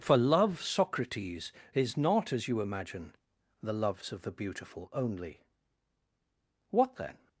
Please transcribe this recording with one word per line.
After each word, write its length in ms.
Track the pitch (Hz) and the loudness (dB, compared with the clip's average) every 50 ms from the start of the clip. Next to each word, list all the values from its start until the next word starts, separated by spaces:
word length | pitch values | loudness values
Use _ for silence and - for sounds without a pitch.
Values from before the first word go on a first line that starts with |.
For 160 | - - 151 | 6 6 6
love, 460 | 123 120 135 156 175 208 214 175 - - | 6 8 6 6 6 6 4 0 -4 -6
Socrates, 880 | - - - 185 - - - 120 - - 107 98 92 87 82 - - _ - - - _ | -4 0 0 0 0 0 -6 -4 -4 -6 -8 -6 -6 -8 -8 -10 -12 _ -18 -20 -4 _
is 200 | 139 131 117 - | 0 0 0 0
not, 380 | 147 143 160 202 226 - - 139 | 0 2 4 2 2 0 -2 -4
as 140 | 117 - | -4 -2
you 120 | - 120 110 | -2 -2 -2
imagine, 540 | 104 101 101 98 92 - - 92 82 80 - _ _ _ _ _ _ _ _ _ | -2 -4 -4 -6 -8 -8 -10 -12 -12 -14 -16 _ _ _ _ _ _ _ _ _
the 100 | - 107 | -6 -4
loves 400 | 107 107 107 104 98 - - - | -2 0 0 0 -2 -2 -10 -10
of 120 | 110 95 - | -10 -8 -8
the 80 | 107 | -8
beautiful 580 | 92 - 104 98 92 - 92 - - 82 90 - | -6 -4 -6 -6 -6 -8 -12 -12 -12 -14 -14 -8
only.' 520 | - 139 131 117 101 90 87 80 73 _ _ _ _ _ _ _ _ _ _ _ _ _ _ _ _ _ _ _ _ _ _ _ _ _ _ _ | -4 -4 -2 -2 -4 -6 -8 -10 -12 _ _ _ _ _ _ _ _ _ _ _ _ _ _ _ _ _ _ _ _ _ _ _ _ _ _ _
'What 240 | - 220 262 254 - | 2 2 2 2 0
then?' 240 | - 87 69 65 _ _ _ _ _ | -10 -10 -10 -10 _ _ _ _ _